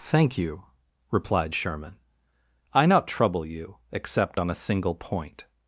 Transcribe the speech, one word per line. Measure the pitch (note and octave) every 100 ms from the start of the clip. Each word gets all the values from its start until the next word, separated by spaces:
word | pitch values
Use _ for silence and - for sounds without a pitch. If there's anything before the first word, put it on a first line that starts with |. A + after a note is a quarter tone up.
"Thank | - D#3 D3+ -
you," | E2+ E2+ - _ _ _ _
replied | G#2 - F#2+ D#2+
Sherman; | - F#2 D#2 D2+ - _ _ _ _ _ _ _
"I | C#3 D#3+
not | F#3+ -
trouble | - A2 F2+
you | D#2+ D#2+ E2 - _
except | G2+ - - G2 -
on | F2
a |
single | E2 - G2 F2+
point. | E2 - F#2+ D2 - - _